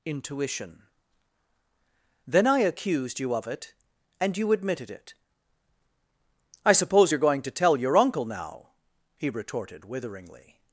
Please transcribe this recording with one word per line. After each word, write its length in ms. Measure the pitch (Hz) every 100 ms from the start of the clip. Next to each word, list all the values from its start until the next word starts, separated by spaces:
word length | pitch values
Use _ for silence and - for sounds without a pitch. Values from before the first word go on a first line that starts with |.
"Intuition. 760 | - 147 - 143 139 - 95 80 _ _ _ _ _ _ _ _ _ _ _ _ _ _
Then 220 | - 165 240
I 120 | 277
accused 600 | 196 - 202 156 127 -
you 160 | 131
of 120 | 117 107
it, 260 | 139 - _ _ _ _ _
and 180 | 196 190
you 140 | 214
admitted 380 | 214 190 156 117
it." 240 | 101 - - _ _ _ _ _ _ _ _ _ _ _ _ _ -
"I 80 | 214
suppose 380 | 202 175 196 180
you're 100 | 147
going 220 | 151 139
to 80 | 131
tell 260 | - 175 139
your 200 | 127 170
uncle 280 | 262 160
now," 460 | 113 98 80 - - _ _ _ _ _
he 120 | 147
retorted 560 | 110 101 123 98 82
witheringly. 720 | 98 127 120 98 87 62 65 _ _